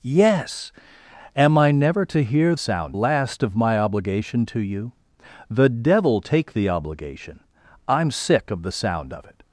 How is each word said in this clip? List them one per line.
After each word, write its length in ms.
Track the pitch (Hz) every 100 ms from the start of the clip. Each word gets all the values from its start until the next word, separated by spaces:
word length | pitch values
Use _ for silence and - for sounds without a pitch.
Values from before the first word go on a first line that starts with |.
"Yes! 680 | 123 156 214 190 - - - - - - - - -
Am 220 | 139 147 151
I 140 | 147
never 340 | 143 147 196 190
to 160 | 156
hear 320 | 117 143 165 170
sound 400 | - 90 82
last 500 | 95 120 151 131 -
of 140 | 120 101
my 220 | 113 110
obligation 680 | 107 104 95 98 110 120 113
to 140 | 117
you? 320 | 101 101 117 _ _ _ - - -
The 180 | 113 135
devil 520 | 117 131 208 175 107
take 320 | - 160 160
the 140 | 110 98
obligation! 720 | 87 76 78 73 69 - - _ _ _ - -
I'm 240 | 139 165
sick 400 | - - 160 -
of 120 | 98
the 100 | 87
sound 400 | - 107 82 69
of 140 | 65 -
it." 160 | _ _